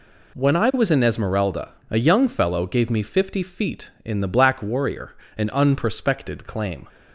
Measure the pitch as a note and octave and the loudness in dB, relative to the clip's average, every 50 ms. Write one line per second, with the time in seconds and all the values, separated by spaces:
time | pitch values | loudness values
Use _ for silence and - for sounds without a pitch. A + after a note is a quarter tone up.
0 | _ - - - - _ - C3 C3 C#3 D3 E3+ G3+ B3+ C#4 B3 A3+ E3 D#3+ C3+ | _ -20 -20 -20 -20 _ -8 0 2 2 2 4 2 2 2 2 2 2 4 4
1 | A#2+ A#2+ G#2+ - G#2+ F#2+ F#2+ G2 G2+ G2+ E2 - - - - _ _ - - A2+ | 4 2 2 0 0 0 2 2 0 0 -2 -4 -8 -10 -16 _ _ -2 -2 2
2 | A#2+ D3+ F#3 A#3+ C4+ - - - F#2 F2 F2+ - - - - B2 A#2 - A#2 A2 | 4 4 4 4 4 0 2 0 0 0 2 -2 -2 0 0 0 0 2 0 -2
3 | G#2 - - F#3 G3 - - G3+ F3 - - - G#3+ E3+ - - - - _ _ | -2 0 0 -2 -2 0 -4 -6 -6 -6 -6 -6 -4 -4 -4 -10 -14 -20 _ _
4 | _ - G#2+ G2+ G2 F#2+ F2+ A#2+ C3+ C3 B2+ - G#2+ G2+ A#2 C3+ C#3+ A2+ D2+ - | _ -6 -2 -2 -2 0 2 4 4 4 2 -2 -6 -4 -4 -2 -2 -4 -6 -6
5 | - - - - - - - - G#2+ G#2 - C#3 C#3+ C#3+ C#3 - - A2 - - | -12 -16 -18 -20 -20 -16 -6 -6 -6 -2 0 2 2 2 2 2 -2 -4 -4 -2
6 | - C#3 C3+ - - - D#2+ - - - - A2+ G#2+ F#2+ E2+ C#2+ - - _ - | -4 -4 -4 -4 -6 -10 -10 -10 -12 -10 -8 -6 -6 -6 -6 -10 -14 -20 _ -20
7 | _ _ | _ _